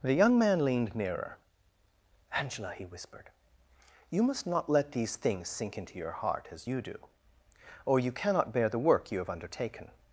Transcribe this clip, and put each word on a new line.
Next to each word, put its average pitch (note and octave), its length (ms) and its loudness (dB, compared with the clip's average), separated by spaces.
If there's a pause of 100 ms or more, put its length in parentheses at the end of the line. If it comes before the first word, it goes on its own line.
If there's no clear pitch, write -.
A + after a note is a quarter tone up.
The C3 100 2
young A3+ 260 6
man G3 260 4
leaned A#2+ 300 0
nearer. F#2 420 -4 (920)
"Angela," B2+ 420 -6
he - 120 -10
whispered. - 440 -18 (800)
"You F#3 140 2
must C4 240 0
not F3 200 0
let C#3+ 240 2
these A#2 240 -2
things F#2+ 320 -2
sink - 300 -6
into F#2+ 200 -10
your D#2+ 140 -6
heart - 400 -4
as E2 160 -12
you B2+ 160 -4
do, - 160 -10 (880)
or C3 140 4
you B2 140 0
cannot F3+ 400 0
bear A#2 160 4
the A#2 100 0
work C#3 320 4
you G2 80 0
have F2+ 100 -4
undertaken. F2+ 600 -8 (220)